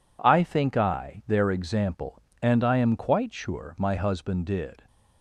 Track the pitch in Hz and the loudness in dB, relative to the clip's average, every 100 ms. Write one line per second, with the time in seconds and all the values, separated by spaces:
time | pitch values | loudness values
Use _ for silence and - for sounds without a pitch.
0 | _ - 123 160 170 156 139 120 101 69 | _ 0 4 4 2 0 0 2 0 0
1 | 67 98 - 107 101 95 87 107 101 87 | -8 -16 -2 2 2 0 -2 0 -2 -4
2 | 67 - _ _ 120 120 120 127 120 110 | -10 -12 _ _ 2 2 4 2 2 0
3 | - 170 247 - - 65 - 85 98 92 | 0 0 0 -8 -8 -8 -10 -4 -2 0
4 | 101 95 - 92 87 98 67 - _ _ | -2 -4 -4 -4 -2 -4 -4 -12 _ _
5 | _ _ | _ _